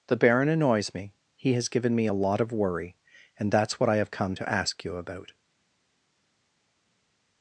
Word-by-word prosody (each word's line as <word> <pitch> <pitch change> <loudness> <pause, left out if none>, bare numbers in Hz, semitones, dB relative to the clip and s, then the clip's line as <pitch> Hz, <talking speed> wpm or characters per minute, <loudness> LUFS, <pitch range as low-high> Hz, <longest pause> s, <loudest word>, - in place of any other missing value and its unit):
"The 125 - +1
Baron 125 +5 +5
annoys 125 -11 +2
me. 100 +3 -11 0.2
He 130 - 0
has 120 -1 -1
given 120 -2 0
me 115 -1 +2
a 105 - 0
lot 100 +3 +1
of 120 +1 -2
worry. 90 -5 -3 0.4
And 105 - -3
that's 110 0 +2
what 125 -3 +3
I 105 - +3
have 105 -1 -1
come 95 -3 -3
to - - -7
ask - - -1
you - - -7
about." 90 -1 -12
110 Hz, 180 wpm, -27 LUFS, 100-120 Hz, 0.4 s, Baron